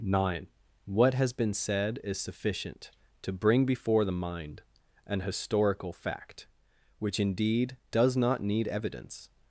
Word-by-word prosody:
Nine, 95 -4 0 0.4
What 115 +6 +5
has 130 -1 +2
been 115 -4 -1
said 100 +3 -1
is 100 -1 -4
sufficient - - -5 0.3
to - - -4
bring 110 +7 +4
before 115 -4 +3
the 95 - -1
mind 85 -4 -6 0.4
an 100 - -2
historical 100 -1 0
fact, - - -8 0.5
which 105 -1 -2
indeed 110 +6 +1
does 125 +3 +4
not 125 +1 +3
need 105 +2 0
evidence. 105 - -6
105 Hz, 135 wpm, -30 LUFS, 95-115 Hz, 0.5 s, What